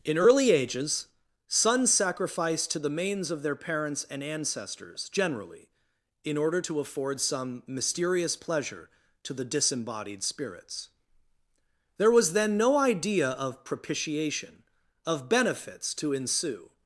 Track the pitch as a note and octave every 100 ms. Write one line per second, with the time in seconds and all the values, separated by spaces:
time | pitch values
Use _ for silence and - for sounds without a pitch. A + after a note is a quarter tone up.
0 | - D#3 G3+ C#4 C4 D#3 B2 B2 D3+ -
1 | - _ _ _ _ - A3 B3+ B3+ -
2 | F#3+ F3 F3+ - E3 D#3+ - D#3+ C#3+ D3+
3 | F#3+ G3+ D#3 D#3+ D3+ C#3+ - D#3 D3+ C#3+
4 | - C#3 C#3+ D#3 D3 - G2+ - F2+ F2
5 | - G3 F#3 A#2+ F2+ E2 - _ _ _
6 | _ _ D3+ D3 D#3 F3 E3+ D3+ C#3 D3
7 | C3+ C3+ - C#3 B2+ B2 - C3 - -
8 | F3 F3+ E3 - - D#3+ B2 F#2+ D#2 _
9 | _ _ - C3+ B2 D3 - C3 A#2 A2
10 | G2+ G2+ - - B2+ F2 - - - _
11 | _ _ _ _ _ _ _ _ _ -
12 | G#3 A#3 F3 G3 G#3+ G#3 A#3+ C#4+ C4+ G3
13 | F#3+ G3 C3 C3 C3+ B2 - C#3+ - D3
14 | - D3+ D#3 - - - _ _ _ _
15 | - D#3 B2+ A#3+ A3+ C3+ - F2+ - -
16 | D3+ C3+ B2+ - E3 G2+ - _